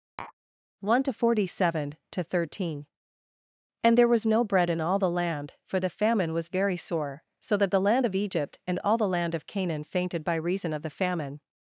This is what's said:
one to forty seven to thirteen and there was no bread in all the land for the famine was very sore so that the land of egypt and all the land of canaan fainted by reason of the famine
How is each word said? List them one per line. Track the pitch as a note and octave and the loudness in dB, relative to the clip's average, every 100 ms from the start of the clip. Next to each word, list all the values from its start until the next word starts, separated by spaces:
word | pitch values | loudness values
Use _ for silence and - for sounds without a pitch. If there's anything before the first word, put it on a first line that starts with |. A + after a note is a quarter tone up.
| _ - - _ _ _ _ _ | _ -16 -16 _ _ _ _ _
one | G3 B3 | 0 2
to | C4 | 2
forty | A3 A#3 A3 F#3+ | 0 2 2 0
seven | - F3+ E3 C#3+ D3 _ | 0 0 0 -6 -10 _
to | - | -6
thirteen | E3 F3 E3 - F3 D3 D3 _ _ _ _ _ _ _ _ _ | -2 -2 -2 -4 -4 -6 -12 _ _ _ _ _ _ _ _ _
and | A#3 A#3 | 4 6
there | A#3+ | 6
was | A#3 | 4
no | A3 A3 | 4 2
bread | A3 F#3+ E3+ | 4 2 2
in | E3 | 0
all | D#3+ G3 | 0 0
the | F#3 | 0
land | F3 F3 D3+ C#3+ _ | 0 -2 -4 -6 _
for | _ F#3+ | _ -2
the | F3 | -2
famine | - G#3+ A3+ E3 | 0 0 2 0
was | E3 E3 | -2 -2
very | F3+ G3 F3+ | -2 0 -2
sore | - E3 D3 C#3 _ _ | -2 -2 -2 -8 _ _
so | - G3+ | -2 2
that | F#3+ | 4
the | F#3+ | 4
land | G3 B3 | 4 2
of | B3 | 2
egypt | F#3 G3+ E3 C#3+ - - | 0 -2 -2 -4 -6 -4
and | F3+ | -2
all | G3 A3 | 0 2
the | G3+ | 2
land | F3 E3+ | 0 -2
of | E3 - | -4 -4
canaan | G#3 F#3 D#3 | -4 -2 -2
fainted | D3+ F3+ F3+ E3+ | -4 -4 -2 -4
by | D#3 | -2
reason | E3 E3 F#3+ E3 | -2 -2 -2 -2
of | D3+ | -4
the | D#3 | -6
famine | - F3+ F3 C#3 D3 _ _ | -4 -2 -2 -6 -10 _ _